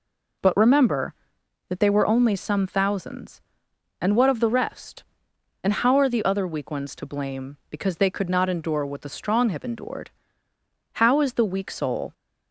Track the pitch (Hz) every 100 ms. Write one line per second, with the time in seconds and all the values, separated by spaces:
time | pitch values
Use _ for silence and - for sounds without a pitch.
0 | _ _ _ _ 185 185 226 285 240 139
1 | - _ _ _ _ _ _ 185 202 202
2 | - 233 240 202 - 202 190 196 196 202
3 | - - - - _ _ _ _ _ _
4 | 190 208 269 240 220 247 226 - - -
5 | _ _ _ _ _ _ 202 202 247 269
6 | 277 233 190 196 185 156 - 143 139 -
7 | 147 143 139 135 131 143 _ 151 196 170
8 | 196 - 180 180 185 175 160 151 143 139
9 | 143 - - 226 240 156 117 117 69 -
10 | - _ _ _ _ _ _ _ _ -
11 | 233 285 277 - 214 190 190 - 131 117
12 | - _ _ _ _